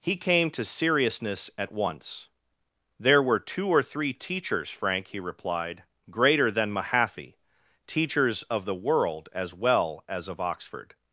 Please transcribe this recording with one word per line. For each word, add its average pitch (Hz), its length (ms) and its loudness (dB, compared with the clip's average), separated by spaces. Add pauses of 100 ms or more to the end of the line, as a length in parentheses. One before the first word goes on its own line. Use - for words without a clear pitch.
He 190 160 -2
came 170 340 4
to 123 140 -4
seriousness 123 920 0
at 101 120 -4
once. 92 560 -6 (720)
"There 139 220 8
were 123 180 4
two - 300 -4
or 156 140 6
three 143 300 -6
teachers, 127 580 -4
Frank," 95 360 -2
he 101 120 -8
replied, 87 640 -6 (260)
"greater 127 400 2
than 107 220 0
Mahaffy; 101 640 0 (500)
teachers 143 580 0
of 107 220 -2
the 98 100 -2
world 92 580 0
as 92 200 -4
well 90 540 0
as 90 220 -6
of 87 100 -10
Oxford. - 560 -8 (180)